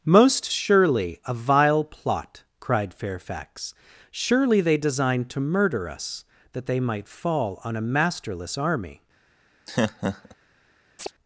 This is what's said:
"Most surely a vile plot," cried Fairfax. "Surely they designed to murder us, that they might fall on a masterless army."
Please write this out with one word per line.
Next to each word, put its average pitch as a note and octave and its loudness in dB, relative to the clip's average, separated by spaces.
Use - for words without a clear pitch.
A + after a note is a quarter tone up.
"Most G#3+ 6
surely C3 2
a B2 -6
vile C#3+ 4
plot," - -6
cried G#2 -2
Fairfax. F2+ -10
"Surely B3 2
they E3 2
designed B2+ -2
to - -6
murder C#3+ -2
us, - -12
that B2+ -10
they B2+ -2
might A2+ -4
fall C3+ -4
on A#2 -6
a A2 -4
masterless A#2 -4
army." C3+ -6